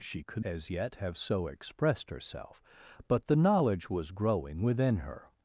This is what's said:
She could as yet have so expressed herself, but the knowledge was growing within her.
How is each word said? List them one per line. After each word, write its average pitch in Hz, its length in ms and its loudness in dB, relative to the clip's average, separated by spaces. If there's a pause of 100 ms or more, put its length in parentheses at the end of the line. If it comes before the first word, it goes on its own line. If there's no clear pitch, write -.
She - 220 -8
could - 220 -6
as 85 260 -6
yet 92 260 -4
have 90 200 -4
so 92 300 -2
expressed - 640 -2
herself, - 520 -12 (460)
but 120 180 2
the 151 100 4
knowledge 156 540 4
was 85 220 -2
growing 92 500 0
within 120 360 4
her. - 320 -8 (160)